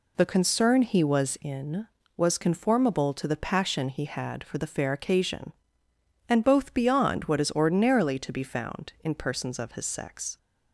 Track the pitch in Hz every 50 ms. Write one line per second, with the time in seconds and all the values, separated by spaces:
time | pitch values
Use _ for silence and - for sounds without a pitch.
0 | _ _ _ - 180 - - 190 180 - - - 226 233 254 262 247 - - 185
1 | 156 143 143 139 139 135 - - - 147 139 135 135 147 156 190 226 _ _ _
2 | _ _ _ - 170 175 - - - 175 170 - - 214 220 247 262 254 175 156
3 | 143 143 135 - - 147 151 - - - 196 185 190 - - 156 131 135 131 -
4 | 147 - - 131 127 123 123 - - - - 147 156 - - - 143 135 139 -
5 | - - 190 185 180 - - - - - - _ _ _ _ _ _ _ _ _
6 | _ _ _ _ _ - 240 233 220 269 277 285 262 - _ 262 233 240 262 277
7 | 214 - 90 - - - 151 139 147 - - 151 156 160 175 196 220 254 269 240
8 | 175 143 135 135 - - 131 131 131 - - 123 113 101 - - - - _ _
9 | _ 156 147 - - 131 123 - - 127 123 - 117 113 - - - - - -
10 | - - _ - - - - _ _ _ _ _ _ _